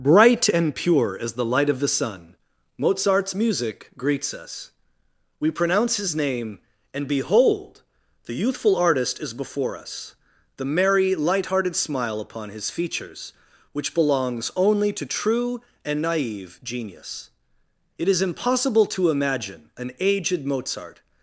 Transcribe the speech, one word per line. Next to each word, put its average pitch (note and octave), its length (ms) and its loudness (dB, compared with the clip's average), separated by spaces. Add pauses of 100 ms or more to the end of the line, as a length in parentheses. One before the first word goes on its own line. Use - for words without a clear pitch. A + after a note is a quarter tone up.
Bright G#3 480 8
and E3+ 260 2
pure A#2+ 460 2
as A#2 140 -4
the A#2+ 100 -2
light C3 260 2
of C3 120 0
the C#3 60 0
sun, F#2+ 500 -4 (400)
Mozart's G3 580 2
music F3 600 -2
greets C#3 360 -2
us. - 380 -14 (720)
We D3+ 100 2
pronounce F3+ 460 0
his F3+ 180 -4
name B2 440 -2 (340)
and C#3+ 120 -4
behold! D3 760 2 (420)
the A#2+ 100 -6
youthful G3+ 420 2
artist D#3+ 420 2
is B2+ 140 -8
before B2 420 -4
us, - 400 -14 (400)
the - 80 -8
merry, F#3+ 520 2
light F3 320 0
hearted F3+ 280 0
smile A#2 460 -2
upon G#2+ 280 -10
his G#2 200 -10
features, - 640 -8 (400)
which C#3+ 200 -6
belongs C3 600 0
only G#3 380 2
to D3 120 -6
true A#3+ 540 -2 (240)
and D3+ 180 -4
naive A#2+ 640 -4
genius. A2+ 680 -10 (680)
It E3 100 -2
is F3+ 140 2
impossible A3 640 2
to F3+ 240 0
imagine C3+ 540 -2 (140)
an B2+ 220 -6
aged F#3 460 0
Mozart B2 560 -6 (220)